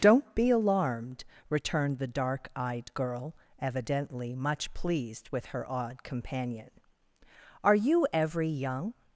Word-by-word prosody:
"Don't 220 +7 +8
be 235 +3 +4
alarmed," 180 - +2 0.2
returned 145 -2 +1
the 135 - -2
dark 130 +1 -2
eyed 120 -1 -4
girl, 125 +4 -3 0.2
evidently 130 -1 -3
much 145 +3 -2
pleased 140 -11 -3
with 130 -3 -3
her - - -6
odd 125 -1 -4
companion. 120 -3 -5 0.9
"Are 205 - +9
you 280 +9 +5
every 160 0 +1
young?" 140 - -3
135 Hz, 125 wpm, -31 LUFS, 125-165 Hz, 0.9 s, Are